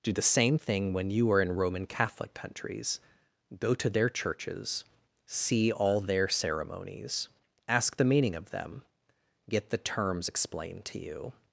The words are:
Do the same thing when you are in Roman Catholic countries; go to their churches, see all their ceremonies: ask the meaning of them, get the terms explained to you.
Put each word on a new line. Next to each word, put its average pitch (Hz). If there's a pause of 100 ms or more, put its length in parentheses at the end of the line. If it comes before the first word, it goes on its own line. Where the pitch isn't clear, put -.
Do 113
the 101
same 123
thing 98
when 95
you 113
are 98
in 90
Roman 92
Catholic -
countries; - (600)
go 117
to -
their 110
churches, - (440)
see 113
all 101
their 95
ceremonies: 92 (380)
ask 120
the 131
meaning 135
of 85
them, 90 (680)
get 110
the -
terms 92
explained 85
to -
you. 87 (200)